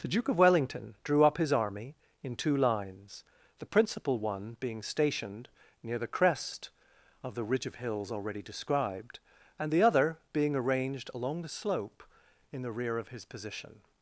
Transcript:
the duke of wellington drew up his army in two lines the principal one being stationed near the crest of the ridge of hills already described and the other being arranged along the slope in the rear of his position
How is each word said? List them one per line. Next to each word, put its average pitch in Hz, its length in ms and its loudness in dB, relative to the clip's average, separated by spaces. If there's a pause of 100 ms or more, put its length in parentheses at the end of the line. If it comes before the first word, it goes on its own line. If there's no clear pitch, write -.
the 135 160 -2
duke 240 120 0
of 160 80 2
wellington 151 640 4
drew 147 200 6
up 151 140 6
his 151 160 2
army 110 400 -2 (300)
in 123 120 -6
two 143 220 0
lines 101 680 0 (360)
the - 60 -10
principal 202 520 2
one 107 440 -4
being 113 200 -4
stationed 120 680 -2 (340)
near 117 160 -4
the 113 80 -4
crest - 640 0 (540)
of 123 100 -8
the 117 80 -4
ridge 123 240 -2
of 127 100 -8
hills 107 360 -6
already 104 320 -6
described 110 760 -4 (400)
and 156 140 -2
the 165 100 4
other 160 380 4 (120)
being 147 220 2
arranged 131 640 0
along 139 260 -4
the 160 60 -10
slope 147 560 -6 (480)
in 131 100 -6
the 123 100 -4
rear 117 240 -2
of 113 120 -4
his - 180 -14
position - 560 -12 (200)